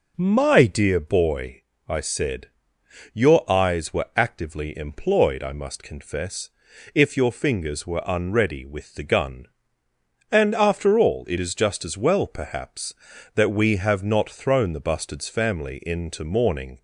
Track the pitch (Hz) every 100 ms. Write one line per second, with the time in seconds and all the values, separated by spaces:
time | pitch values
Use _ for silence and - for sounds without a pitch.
0 | _ - 185 220 294 269 117 104 101 90
1 | 76 95 82 69 64 - _ _ - 80
2 | - - 73 64 - _ _ _ _ -
3 | - 107 135 160 - 95 92 87 80 87
4 | - - 117 - 80 78 76 - 73 -
5 | - 190 87 65 67 71 69 - - 71
6 | - 73 90 - - _ _ - - 151
7 | 143 - 123 - 151 107 78 73 - 85
8 | - 90 90 113 98 71 65 73 - -
9 | 73 104 67 64 62 _ _ _ _ _
10 | _ _ _ 220 208 208 208 185 196 220
11 | 143 65 62 87 87 - 107 - 85 90
12 | 123 196 123 - 76 65 64 - - -
13 | - - - - 107 104 110 101 104 101
14 | 101 107 - - - 135 98 76 82 78
15 | - 71 - - 113 90 69 67 - 85
16 | 85 - 78 104 117 73 65 65